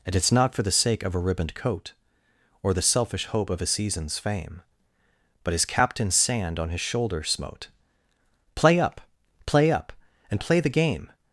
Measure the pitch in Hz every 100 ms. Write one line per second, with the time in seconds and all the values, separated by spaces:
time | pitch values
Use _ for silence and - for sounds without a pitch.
0 | - 90 - 123 127 - 98 - 120 110
1 | 98 87 90 90 80 - 135 90 - _
2 | _ _ _ _ _ _ 104 90 - 123
3 | 117 95 - 113 98 90 87 - 104 85
4 | 78 - 107 104 78 87 _ _ _ _
5 | _ _ _ _ - 85 - - 127 -
6 | 104 - - 120 87 82 82 87 - 120
7 | 117 82 78 - - - - _ _ _
8 | _ _ _ _ _ - 156 175 147 -
9 | - _ _ _ - 147 156 151 - -
10 | _ _ _ 104 - 170 147 139 160 85
11 | - _ _